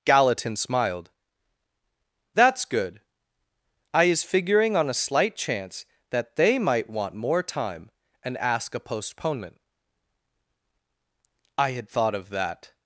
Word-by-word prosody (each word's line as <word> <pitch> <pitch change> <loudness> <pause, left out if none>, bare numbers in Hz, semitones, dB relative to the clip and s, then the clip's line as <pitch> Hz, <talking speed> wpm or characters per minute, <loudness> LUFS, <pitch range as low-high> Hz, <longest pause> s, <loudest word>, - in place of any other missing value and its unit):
Gallatin 125 -4 +5
smiled. 100 -6 -1 1.2
"That's 255 +4 +6
good. 475 +3 -3 0.9
I 165 +2 +7
is 175 -3 +3
figuring 205 +3 +3
on 160 -5 +2
a - - -2
slight - - +1
chance 95 -2 -5 0.2
that 120 -1 -3
they 225 +11 +5
might 125 - 0
want 105 -3 -5
more 125 +12 0
time, 105 - -6 0.3
and - - -6
ask - - -1
a - - -4
postponement." - - -6 2.0
"I 140 -1 +2
had 120 -4 -8
thought 110 -3 0
of 95 -1 -9
that." 95 -10 -5
125 Hz, 120 wpm, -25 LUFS, 105-180 Hz, 2.0 s, I